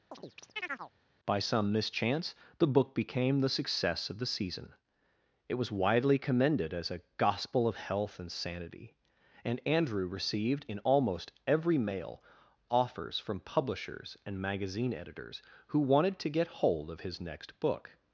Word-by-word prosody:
By 100 - +2
some 105 0 +2
mischance 110 - +1 0.2
the 170 - +6
book 135 -2 +4
became 125 +4 +2
the 135 - +4
success - - +1
of 95 - -8
the 125 - -3
season; 100 -8 -3 0.8
it - - -2
was 125 -2 -1
widely 115 +8 +4
commended 130 - +2
as 85 -1 -3
"a 90 -3 -7
gospel 105 +4 +2
of 110 - -1
health 100 +2 -3
and 90 -1 -9
sanity" 85 -1 -8 0.5
and 120 +1 -2
Andrew 130 - +2
received, 105 - -1
in 105 -3 -6
almost 130 -10 +3 0.2
every 160 0 +4
mail, 100 -5 -4 0.5
offers 125 +1 +1
from - - -5
publishers - - -3
and 100 -2 -6
magazine 100 +5 -2
editors - - -10 0.3
who 150 - +2
wanted 150 +7 +5
to 160 -1 -3
get 165 +1 0
hold 75 0 +2
of 80 +4 -9
his 90 -1 -7
next 85 -4 -11
book. - - -2
115 Hz, 145 wpm, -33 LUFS, 95-135 Hz, 0.8 s, the